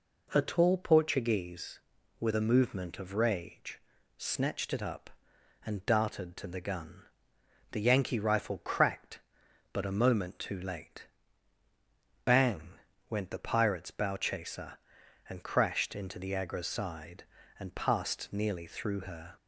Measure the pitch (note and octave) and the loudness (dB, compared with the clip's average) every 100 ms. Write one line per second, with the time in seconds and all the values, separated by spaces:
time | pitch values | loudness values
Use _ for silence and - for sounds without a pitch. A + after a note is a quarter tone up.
0 | _ _ _ D3+ C#3 - F3 F#3 - D#3 | _ _ _ 0 2 4 4 4 6 6
1 | D#3 C3+ A#2 G#2 F2 F2 - - _ _ | 8 0 2 0 0 -10 -12 -14 _ _
2 | _ _ A2+ G#2+ A2 B2 B2 G2 F2+ - | _ _ 0 2 4 4 4 0 -6 -8
3 | F#2 G2+ A#2 F#2 F2+ - - - _ _ | -6 0 2 0 -6 -14 -16 -16 _ _
4 | _ _ - - C#3 - - B2 G2+ D#2 | _ _ -4 -2 -2 -2 -6 -4 -4 -6
5 | - - _ _ _ _ - G#2 - A2 | -12 -20 _ _ _ _ -6 -4 2 4
6 | A2 - F2+ - F#2 F2+ F#2 F#2 D#2 F#2 | 4 -2 -8 -8 -8 -6 -4 -6 -6 -16
7 | - _ _ _ _ _ _ G#2+ A2 C3 | -20 _ _ _ _ _ _ -2 2 2
8 | C3 A2+ G#2+ G#2+ - G2+ - - C#3+ - | 2 0 2 0 0 -8 -6 2 2 2
9 | _ - _ _ _ _ _ G2+ G2 G2 | _ -20 _ _ _ _ _ -4 -2 4
10 | B2 A2+ F2+ - - F#2+ F#2+ E2+ - - | 4 4 -2 -8 -8 -6 -4 -6 -10 -18
11 | - _ _ _ _ _ _ _ _ _ | -20 _ _ _ _ _ _ _ _ _
12 | _ _ - B2+ C3 E2+ D#2+ - _ _ | _ _ 4 6 4 0 -10 -20 _ _
13 | _ A2 F#2 F#2 - A2+ A2+ F2+ - - | _ -4 -4 -8 0 2 2 0 -8 -4
14 | G2+ G2 - F2+ E2 - E2 - _ - | -4 -2 -4 -6 -8 -10 -12 -14 _ -20
15 | - _ - F2+ - - G2+ - - G#2+ | -20 _ -12 -10 0 2 2 0 -6 -6
16 | F#2+ F#2+ F#2+ F#2+ F#2 F#2 - - F#2+ D#2+ | -6 -6 -4 -2 -2 -6 -4 -4 -4 -6
17 | D#2 F2+ - - - - G2 - - G#2+ | -12 -16 -20 -20 -20 -10 -8 -2 0 0
18 | F#2+ - - G2+ G#2+ F2+ E2+ - G#2+ G2+ | 0 -6 -6 -2 -2 -2 -8 -6 -4 -4
19 | F#2+ E2 E2+ - | -6 -10 -12 -18